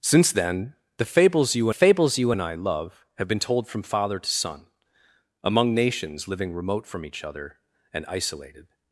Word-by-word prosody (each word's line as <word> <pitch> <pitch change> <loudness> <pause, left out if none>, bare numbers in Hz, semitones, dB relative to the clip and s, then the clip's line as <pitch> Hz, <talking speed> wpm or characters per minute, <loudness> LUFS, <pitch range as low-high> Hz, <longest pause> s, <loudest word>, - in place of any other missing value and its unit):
Since 165 +3 +6
then, 90 +9 -2 0.2
the 120 - -1
fables 160 - +5
you 115 -1 +1
fables 170 - +5
you 120 -1 +2
and 115 - 0
I 85 -2 -5
love 85 -2 -6
have - - -4
been 110 -1 0
told 125 +1 -1
from 105 - -8
father 100 -1 -2
to - - -10
son - - -1 0.8
among 115 +2 +3
nations 100 -10 -1
living 95 -2 -5
remote 100 +5 -5
from 85 -5 -10
each 75 - -11
other 75 -1 -12 0.4
and - - -6
isolated. - - -6
110 Hz, 175 wpm, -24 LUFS, 90-125 Hz, 0.8 s, Since